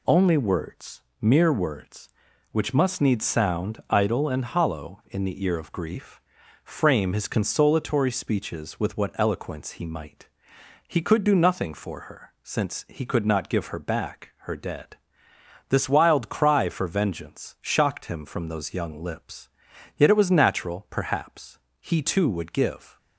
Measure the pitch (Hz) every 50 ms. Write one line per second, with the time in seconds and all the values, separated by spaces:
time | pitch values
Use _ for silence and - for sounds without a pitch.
0 | _ - 135 180 190 185 165 147 123 101 92 82 - - - _ - - - -
1 | _ _ _ _ 110 110 127 156 175 165 147 104 90 80 76 69 - _ - -
2 | - _ _ _ _ _ _ _ _ _ - 110 107 - - 135 180 180 - -
3 | 147 135 123 110 - - - 120 107 92 87 85 90 104 110 - - _ - 104
4 | 101 101 113 131 151 147 127 131 127 120 - 180 165 117 82 76 71 76 95 -
5 | _ _ - 101 98 95 90 - 98 92 85 82 78 - - - 85 80 85 131
6 | - - - _ _ _ _ _ _ - - _ _ - - - - 151 135 110
7 | 95 92 92 107 - - - 113 101 - - - 147 151 156 160 156 - - 143
8 | 135 131 117 - - - 113 98 - - 90 78 78 78 - _ 107 101 - -
9 | 104 95 - - 110 110 95 - - - 82 78 - - - - 85 82 80 78
10 | 76 76 _ _ - _ _ _ _ _ - - - - - _ _ _ - 165
11 | 170 - 220 226 180 208 202 180 165 180 180 - 95 80 78 - - 87 78 76
12 | - - - - - - _ _ _ - - 117 98 90 - - - - - -
13 | 127 - - 123 101 107 104 98 87 - - 104 87 - - 82 76 - 90 120
14 | 92 69 - _ - - _ _ - - 82 73 - 92 82 71 - _ - _
15 | _ _ _ _ _ _ _ _ _ - - - _ _ 131 135 - - 139 147
16 | 165 170 143 135 120 _ - - 151 147 151 135 101 87 - - 98 85 82 101
17 | 104 101 87 - 78 73 _ - - - - _ - - - - 147 143 139 -
18 | - - 87 80 76 - - 95 85 80 80 80 78 - - 90 85 82 76 78
19 | 82 87 80 - _ - - - - _ _ _ _ _ - - - - _ _
20 | 143 165 208 214 202 175 185 160 131 101 92 - - 90 85 95 - _ - -
21 | 95 - - 78 - - _ - - - - _ _ _ _ _ _ - 165 160
22 | 143 - - 196 180 127 90 85 82 - - 139 131 92 71 - - - - _
23 | _ _ _